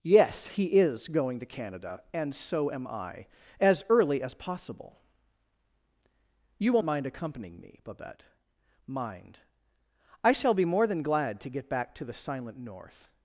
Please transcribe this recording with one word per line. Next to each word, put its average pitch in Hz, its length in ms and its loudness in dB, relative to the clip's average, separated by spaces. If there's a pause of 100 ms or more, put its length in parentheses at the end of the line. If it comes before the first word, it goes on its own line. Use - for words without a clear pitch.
"Yes, 185 440 6
he - 180 -2
is 170 420 4
going 131 320 -2
to 123 60 -10
Canada 92 560 -10 (120)
and 151 200 -4
so 151 380 -2
am 127 160 -8
I, 90 400 -10 (320)
as 190 300 6
early 143 340 6
as 127 100 -8
possible. - 680 -12 (1600)
You 233 160 2
will 233 120 4
mind 147 240 -2
accompanying 117 520 -10
me, 92 240 -20
Babette." - 400 -16 (640)
"Mind! 117 540 -10 (840)
I 233 100 6
shall 247 200 2
be 185 120 4
more 185 200 4
than 196 160 -2
glad 143 400 0
to 143 80 -12
get 127 200 -8
back 127 260 -2
to 147 100 -10
the 117 80 -10
silent 127 460 -10
North. 95 500 -16 (160)